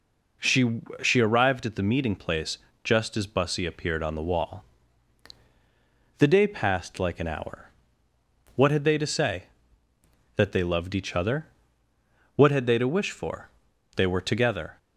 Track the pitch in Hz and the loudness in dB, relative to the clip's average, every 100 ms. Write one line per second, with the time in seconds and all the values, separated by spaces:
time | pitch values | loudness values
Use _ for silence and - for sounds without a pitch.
0 | _ _ _ _ - 135 123 117 - - | _ _ _ _ 0 2 2 -2 -10 -6
1 | - 127 107 117 127 127 117 - 98 127 | 0 2 4 4 4 2 -4 -2 0 2
2 | 127 95 - 80 76 - _ _ - 113 | 0 -4 -2 -4 -4 -10 _ _ 2 2
3 | 110 113 101 - 87 - 85 - 90 80 | 2 -6 -2 -2 -2 -4 -6 -6 -4 -2
4 | 78 78 80 87 78 101 _ _ _ _ | -4 -4 -4 -4 -4 -10 _ _ _ _
5 | _ _ - - _ _ _ _ _ _ | _ _ -20 -20 _ _ _ _ _ _
6 | _ _ 143 190 208 202 104 92 - - | _ _ 4 6 4 0 -2 -2 -6 -4
7 | 92 - 82 78 - - - _ _ _ | -4 -2 -6 -6 -10 -14 -20 _ _ _
8 | _ _ _ _ _ - 143 147 147 151 | _ _ _ _ _ 2 2 4 0 0
9 | 151 - 135 92 - _ _ _ _ _ | -2 -2 -2 -4 -12 _ _ _ _ _
10 | _ _ _ - 101 98 87 87 87 98 | _ _ _ -2 0 2 0 -2 -2 -6
11 | - 87 92 143 - _ _ _ _ _ | -4 -4 -2 -4 -8 _ _ _ _ _
12 | _ _ _ - 143 143 120 117 127 180 | _ _ _ 4 4 4 0 0 0 -2
13 | 202 - 82 - - _ _ _ _ - | -4 -8 -8 -10 -14 _ _ _ _ 0
14 | 95 90 - 107 120 95 78 - _ | 0 0 -2 0 0 -2 -10 -16 _